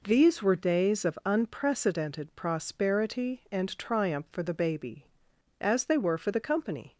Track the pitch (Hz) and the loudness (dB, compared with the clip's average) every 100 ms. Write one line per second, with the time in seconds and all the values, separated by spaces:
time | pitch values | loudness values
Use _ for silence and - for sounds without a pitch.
0 | - 240 330 - 196 185 180 175 190 208 | 2 6 6 6 2 2 2 2 2 2
1 | 175 - 196 214 233 - 277 269 208 165 | -2 -2 0 0 0 -2 -2 2 0 0
2 | 151 143 151 - 175 160 - - 196 202 | -4 -6 -12 -6 -4 -4 -6 -2 0 2
3 | 220 - 247 254 _ 196 190 - - 226 | 0 -2 -6 -6 _ -4 -4 -6 -4 0
4 | 196 143 151 - 165 165 165 156 123 - | 0 -2 -4 -6 -4 -2 -2 -2 -8 -12
5 | _ _ _ _ _ _ 202 254 - 311 | _ _ _ _ _ _ -2 0 0 0
6 | 185 160 - 220 - 311 269 143 - | 2 0 -2 -4 -2 -2 -2 -8 -10